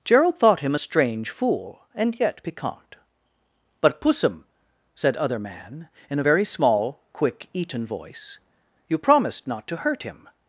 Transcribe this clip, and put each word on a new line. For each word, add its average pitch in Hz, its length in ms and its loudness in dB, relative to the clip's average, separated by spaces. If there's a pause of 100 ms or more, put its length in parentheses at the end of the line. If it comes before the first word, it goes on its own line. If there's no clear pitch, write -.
Gerald 311 360 4
thought 214 220 6
him 139 120 -2
a 147 60 0
strange 117 520 0
fool, 117 540 -4 (100)
and 233 280 -2
yet - 240 -2
piquant. - 540 -8 (840)
"But 147 180 2
Pussum," 135 460 0 (480)
said 135 240 0
other 123 220 -4
man, 104 500 -14 (200)
in 143 100 -4
a 139 40 -2
very 151 240 2
small, 123 580 0 (100)
quick - 400 -4
Eton 135 340 -6
voice, 80 520 -10 (500)
"you 160 100 0
promised 180 480 2
not 117 220 -6
to 170 80 -8
hurt 294 260 -4
him." - 260 -14 (200)